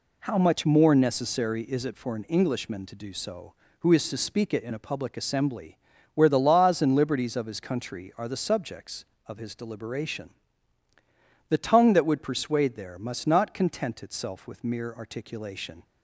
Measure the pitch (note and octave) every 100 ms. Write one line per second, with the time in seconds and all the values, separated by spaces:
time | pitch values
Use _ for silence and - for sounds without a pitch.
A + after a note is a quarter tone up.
0 | _ _ - G#3+ F3+ D#3 D#3 D3+ D#3+ C#3
1 | B2+ - A#2+ - A2+ A2+ A2+ C3 B2 -
2 | B2+ A2 G2+ E3+ F3+ A#2+ - G2+ F#2+ G2+
3 | G#2 F#2 - F2 F2 _ _ _ E3+ D#3+
4 | - C3+ - G3+ G#3 C3 A2+ A2+ - C#3
5 | B2+ - - C3+ C#3+ A2+ E2 _ _ _
6 | _ - D#3 C3+ C3+ F3 F#3 E3+ C#3+ C3+
7 | D3 C#3 B2 B2 A2 G2+ - B2 - F2+
8 | F#2 - A#2 C3 - G#3+ D3 E2+ - -
9 | - _ - G#2+ A2 - A2+ G#2+ A2 C3
10 | D#3 - E2 _ _ _ _ _ _ _
11 | _ _ _ _ _ D#3 - A3+ A#3 F#3
12 | D3+ D3+ - B2+ - D3+ C#3 A2 F#2 F2
13 | A2+ B2 - E3 G#3 - F#3 - C3 -
14 | - - A2+ F#2+ - A2+ A#2+ A#2+ A#2 A2+
15 | A2 A#2+ - A#2 G#2+ F#2+ - E2 _ _